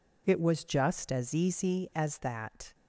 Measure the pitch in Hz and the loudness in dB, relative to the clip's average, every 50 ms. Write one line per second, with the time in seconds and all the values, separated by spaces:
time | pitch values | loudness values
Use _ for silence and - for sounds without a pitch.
0 | _ _ _ _ _ 196 190 165 165 165 165 156 - - - 139 131 156 - - | _ _ _ _ _ 2 2 4 4 2 2 2 -2 0 2 2 4 2 0 -2
1 | - - 135 127 123 120 - 160 175 185 175 - - 185 180 185 185 - _ 165 | -6 -4 -4 -4 -2 0 0 2 2 2 0 0 -2 0 0 -2 -4 -4 _ -2
2 | 156 151 - - - 127 120 113 110 110 _ - - - - _ _ | -2 -2 -2 -4 -6 -6 -4 -4 -8 -10 _ -16 -18 -18 -18 _ _